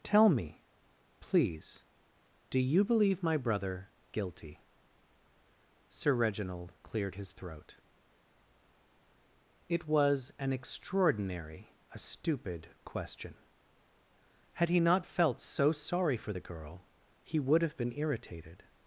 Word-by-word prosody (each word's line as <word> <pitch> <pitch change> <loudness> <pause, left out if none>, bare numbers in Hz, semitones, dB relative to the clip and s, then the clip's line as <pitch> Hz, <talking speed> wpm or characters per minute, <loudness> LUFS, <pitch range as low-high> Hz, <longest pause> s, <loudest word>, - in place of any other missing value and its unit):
"Tell 215 +1 +8
me, 90 - -1 0.5
please, 80 -1 0 0.6
do 130 - +2
you 140 +10 +4
believe 205 -4 +3
my 160 -2 +3
brother 100 -7 -2 0.2
guilty?" 85 -7 -6 1.3
Sir 145 - +1
Reginald 100 -7 -1
cleared 100 -4 -3
his 100 -1 -4
throat. 85 -5 -12 1.9
It 170 -1 -1
was 145 -3 +3
an 135 -1 -1
extraordinary, 105 - -1 0.2
a - - -10
stupid 90 - -3
question. - - -7 1.2
Had 170 - +2
he 175 +1 +4
not 170 +2 +4
felt 160 -9 +2
so 145 +2 +3
sorry 155 -1 +1
for 110 -1 -6
the 95 -3 -3
girl, 80 +1 -12 0.3
he 155 - -1
would 150 +4 +4
have 165 -3 0
been 120 -1 -2
irritated. 95 - -5
130 Hz, 110 wpm, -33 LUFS, -, 1.9 s, Tell